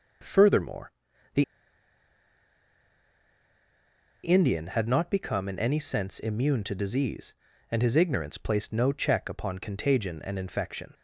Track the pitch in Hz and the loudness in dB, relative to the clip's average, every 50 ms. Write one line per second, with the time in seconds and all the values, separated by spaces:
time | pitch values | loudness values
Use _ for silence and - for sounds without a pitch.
0 | _ _ _ _ - - - 190 202 202 147 101 85 60 50 50 - - _ _ | _ _ _ _ -18 0 6 8 8 8 8 4 0 -2 -8 -12 -12 -16 _ _
1 | _ _ _ _ _ _ _ 139 143 _ _ _ _ _ _ _ _ _ _ _ | _ _ _ _ _ _ _ 0 0 _ _ _ _ _ _ _ _ _ _ _
2 | _ _ _ _ _ _ _ _ _ _ _ _ _ _ _ _ _ _ _ _ | _ _ _ _ _ _ _ _ _ _ _ _ _ _ _ _ _ _ _ _
3 | _ _ _ _ _ _ _ _ _ _ _ _ _ _ _ _ _ _ _ _ | _ _ _ _ _ _ _ _ _ _ _ _ _ _ _ _ _ _ _ _
4 | _ _ _ _ - 160 175 190 180 131 90 80 80 - - 117 110 113 123 147 | _ _ _ _ 0 2 4 4 6 4 2 0 -2 -2 -2 -2 0 2 0 0
5 | 170 - - 190 - - - 98 95 98 95 - 110 123 143 156 - - - 113 | 0 0 -2 -4 -2 -2 -4 -2 -2 -4 -4 -2 -2 0 0 -2 -2 -2 -2 -2
6 | 95 92 - - - 110 107 107 127 147 143 117 101 - 101 92 101 98 107 135 | -2 -4 -6 -6 -4 -4 -2 0 0 0 0 0 -2 -4 -4 -2 -2 -2 0 -2
7 | 143 101 67 - - - _ _ _ _ _ _ _ _ 117 110 123 117 117 156 | -2 -2 -4 -6 -12 -16 _ _ _ _ _ _ _ _ 0 2 2 4 4 4
8 | 180 175 135 87 76 76 - - - - 107 104 - - - 110 123 135 143 - | 2 4 0 -2 -2 -4 -8 -10 -4 -2 -2 -2 -2 -2 0 0 2 0 0 0
9 | - - 123 95 - - 92 - - 101 92 95 - - 98 95 - 143 139 123 | 0 0 0 0 -2 -6 -8 -6 -4 -6 -6 -6 -6 -6 -6 -2 0 0 0 2
10 | 104 92 82 78 - 92 98 95 92 90 - 104 90 - - - - 80 - _ | 0 -4 -8 -6 -6 -6 -4 -4 -6 -4 -4 -4 -6 -4 -8 -14 -14 -16 -16 _